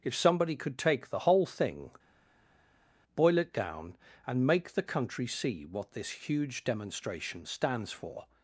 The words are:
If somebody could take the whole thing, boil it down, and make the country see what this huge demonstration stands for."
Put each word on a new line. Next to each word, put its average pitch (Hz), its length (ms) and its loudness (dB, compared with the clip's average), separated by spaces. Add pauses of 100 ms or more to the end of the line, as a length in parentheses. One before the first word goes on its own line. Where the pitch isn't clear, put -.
If 131 120 -2
somebody 170 400 4
could 131 240 -6
take 151 300 2
the - 160 -6
whole 185 200 6
thing, 71 460 -4 (1200)
boil 170 220 6
it 165 160 0
down, 85 440 -6 (280)
and 127 220 2
make 175 260 2
the 190 100 0
country 127 440 -4
see 98 360 -4
what 92 280 -8
this - 380 -10
huge 147 360 -2
demonstration 98 800 -6
stands 120 480 -2
for." - 340 -12 (160)